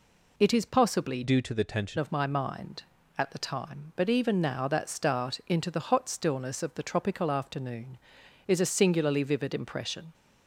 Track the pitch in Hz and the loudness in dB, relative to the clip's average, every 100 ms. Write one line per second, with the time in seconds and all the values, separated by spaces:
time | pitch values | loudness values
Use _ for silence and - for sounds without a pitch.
0 | _ _ _ _ 208 233 - 262 247 - | _ _ _ _ 4 4 4 4 4 2
1 | 135 127 123 131 - 110 104 110 104 165 | -2 -4 4 4 4 -2 0 0 -2 -4
2 | 143 147 139 143 131 - - - - _ | -2 0 0 0 -2 -6 -12 -14 -18 _
3 | _ - 139 - - 135 - 139 151 - | _ -4 -4 -4 -6 -6 -6 -12 -10 -2
4 | 185 247 247 196 156 127 135 151 - - | 2 2 2 2 0 0 0 -2 -2 -2
5 | 156 127 127 - - 170 175 160 - 254 | 0 0 -2 -8 -2 -2 0 -6 2 0
6 | - - 170 135 127 135 156 - - 175 | 0 -2 -2 -2 -4 -6 -6 -6 -2 -2
7 | 202 - 170 139 - 151 123 120 127 127 | -2 -2 -2 -2 -4 -8 -8 -8 -10 -16
8 | _ - - - - 175 180 - 190 165 | _ -20 -20 -16 -2 2 2 4 4 4
9 | 151 143 139 147 135 - 127 - - - | 2 0 0 0 0 -4 -6 -6 -6 -8
10 | 165 _ _ _ | -12 _ _ _